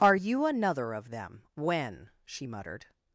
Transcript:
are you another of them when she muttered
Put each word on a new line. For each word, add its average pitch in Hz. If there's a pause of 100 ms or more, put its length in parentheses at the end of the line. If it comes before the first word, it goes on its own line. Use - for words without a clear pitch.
are 202
you 226
another 185
of 110
them 107 (100)
when 143 (140)
she -
muttered 101 (260)